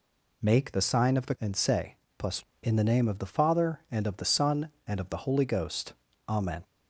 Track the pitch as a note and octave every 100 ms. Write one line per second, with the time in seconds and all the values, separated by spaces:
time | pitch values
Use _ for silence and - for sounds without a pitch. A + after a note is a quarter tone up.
0 | _ _ _ _ G#2 A#2+ C3+ G2 - A#2
1 | B2 C3 B2 C3 G#2+ G2 - A#2 E2 _
2 | _ _ G2+ - - _ A#2 A2 G#2+ A#2+
3 | A#2 G2+ F#2+ - D3+ E3 E3+ D#3+ _ A2+
4 | G#2 F#2+ - - D3 D3 D#3 _ - G2+
5 | F2+ F2+ - C#3 C3 G#2+ F2 - - -
6 | _ _ - G#2+ F#2+ D#2+ - _